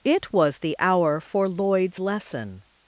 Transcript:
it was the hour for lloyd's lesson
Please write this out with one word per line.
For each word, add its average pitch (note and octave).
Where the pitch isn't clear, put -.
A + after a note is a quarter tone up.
it D#4+
was D#3
the D#3
hour F3
for G3
lloyd's F#3+
lesson C3+